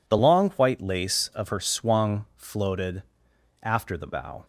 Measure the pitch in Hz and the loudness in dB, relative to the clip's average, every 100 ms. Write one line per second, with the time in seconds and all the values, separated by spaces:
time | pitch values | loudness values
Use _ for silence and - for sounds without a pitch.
0 | _ 107 131 180 196 - 131 127 98 92 | _ 4 6 6 2 2 2 2 -4 -4
1 | 95 - - - 104 101 - - 113 110 | -2 -2 -4 -8 -6 -4 -4 -4 2 2
2 | 107 104 107 _ - 107 98 95 92 90 | 2 -2 -6 _ -10 -2 -2 -2 -4 -8
3 | - _ _ _ _ _ 110 113 - 90 | -14 _ _ _ _ _ -2 -2 -2 -10
4 | - 69 73 62 | -6 -8 -10 -14